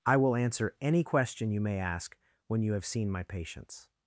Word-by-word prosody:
I 130 +2 +6
will 135 -2 +5
answer 120 -2 0
any 160 +5 +4
question 130 -8 +1
you 105 0 0
may 105 -2 -1
ask 90 -2 -4 0.3
when 110 0 0
you 110 -1 +1
have 100 -4 -4
seen 110 -5 -1
my 90 -2 -4
patients. 85 -5 -11
110 Hz, 205 wpm, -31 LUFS, 100-125 Hz, 0.3 s, I